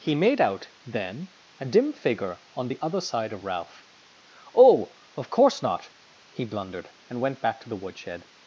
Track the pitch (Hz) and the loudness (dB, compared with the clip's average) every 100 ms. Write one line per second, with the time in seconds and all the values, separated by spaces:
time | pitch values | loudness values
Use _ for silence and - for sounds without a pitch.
0 | - 147 202 262 123 98 - - 123 110 | -2 2 2 2 0 0 -12 -20 -8 -6
1 | 92 113 190 - - - 139 185 294 285 | -6 -10 -14 -16 -20 -12 0 2 0 -2
2 | 139 107 95 87 - - 127 - 160 185 | -2 -2 -4 -8 -12 -8 -6 -4 -4 -4
3 | - 117 110 104 95 90 85 - - - | -4 -4 -4 -8 -6 -8 -8 -18 -20 -20
4 | _ - - - - - 254 156 90 - | _ -20 -20 -20 -2 8 8 8 0 -14
5 | - - 131 - 269 - 127 87 - - | -14 -12 -4 4 4 4 -4 -4 -8 -20
6 | - - - - 117 107 95 92 - - | -20 -20 -16 -10 -6 -6 -6 -10 -12 -20
7 | - 123 135 135 113 - - 104 95 87 | -12 -4 -4 -2 -4 -4 -10 -8 -8 -12
8 | - 87 87 - | -12 -12 -14 -20